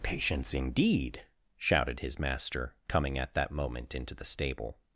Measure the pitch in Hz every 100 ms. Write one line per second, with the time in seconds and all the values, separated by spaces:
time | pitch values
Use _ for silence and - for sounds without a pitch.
0 | - - - 73 65 69 65 65 214 143
1 | 64 - - _ _ _ - 78 - 60
2 | 64 - 69 65 - 64 62 _ - 82
3 | 69 67 67 - 69 73 67 60 60 65
4 | 60 - - - 69 65 57 - _